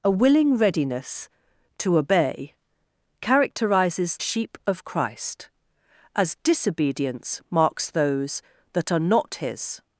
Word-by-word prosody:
A 200 - +4
willing 270 +7 +5
readiness 150 - -1 0.5
to 180 -3 +1
obey 155 -2 +1 0.7
characterises 190 - +2
sheep 225 -1 -3
of 190 -2 -2
Christ, 485 -1 -5 0.7
as - - 0
disobedience 140 - -1
marks 160 -2 +2
those 140 -3 -1 0.3
that 175 0 -1
are 165 - +2
not 220 - +2
His. - - -6
180 Hz, 100 wpm, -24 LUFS, 150-225 Hz, 0.7 s, willing